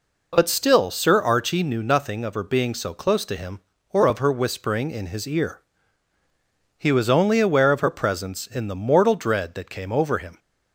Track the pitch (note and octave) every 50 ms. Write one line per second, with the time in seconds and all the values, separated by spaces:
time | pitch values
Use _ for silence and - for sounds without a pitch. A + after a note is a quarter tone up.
0 | _ _ _ _ _ _ - E3+ E3+ - - - - C4+ C4+ - G2 F2+ - -
1 | - D#3+ F3+ G#3+ - A#2 A#2 A#2+ A#2+ - E3+ F3+ F3+ D3+ A#2 A2+ G#2+ A2+ C#3 C#3+
2 | - - G#2 A2 A#2+ A2 G2+ G#2+ F#2+ - C3 B2+ B2 A#2+ A2+ - - F#2+ E2 -
3 | - - G#2+ A2 - - G2+ F2+ F#2 F2+ G2 G2+ _ _ _ _ _ _ - G3
4 | F#3+ C3 A2+ A#2 C3 C#3+ C3+ A#2+ B2 A#2+ - - - A#2 G#2 A2 C3 D#3+ C#3 A2
5 | G2+ F2 F2+ G#2+ - C3+ D3 E3 C3+ - - _ _ _ _ _ _ _ _ _
6 | _ _ _ _ _ _ _ _ _ _ _ _ _ _ _ _ - D3+ C#3 B2+
7 | A2 A2 B2+ D#3 F#3+ G#3 A3 A3+ A3 G3 D3+ C3+ C3+ C#3 C#3+ C#3 - - - -
8 | - G#2+ G2 F2+ F#2+ F#2+ F#2+ - - - - B2+ A2+ G2+ F#2+ F#2 G#2 A#2+ C#3+ F3
9 | G3+ A3+ A3 F3 - A2+ A2 G2+ F2 E2+ - F#2+ - _ - G#2 F#2+ F#2+ A2 C#3
10 | D#3+ D3 B2 F#2+ E2+ E2+ E2+ _ _ _ _ _ _ _